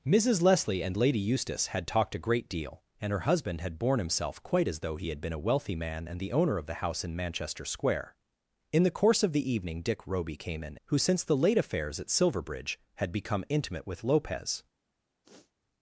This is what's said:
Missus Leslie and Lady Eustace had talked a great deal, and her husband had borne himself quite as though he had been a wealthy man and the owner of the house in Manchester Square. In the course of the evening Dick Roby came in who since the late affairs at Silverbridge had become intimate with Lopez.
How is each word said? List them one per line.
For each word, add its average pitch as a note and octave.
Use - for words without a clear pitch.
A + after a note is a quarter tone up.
Missus G3+
Leslie F3
and F#2
Lady B2
Eustace G2+
had F#2
talked A2
a E2
great A#2
deal, D#2
and G#2
her G2
husband F#2+
had E2
borne B2
himself E2
quite F3
as D#2+
though D#2+
he E2
had D2+
been E2
a D#2
wealthy A#2
man D#2+
and F2+
the F#2
owner C3+
of E2
the D#2+
house E2+
in E2
Manchester E2+
Square. -
In E3+
the F3+
course -
of F3
the C3+
evening F2
Dick A2
Roby E2+
came D#2+
in D2
who D3
since F#3
the D3+
late F#3
affairs D2+
at -
Silverbridge D#2
had F2+
become G2
intimate C3+
with F#2+
Lopez. -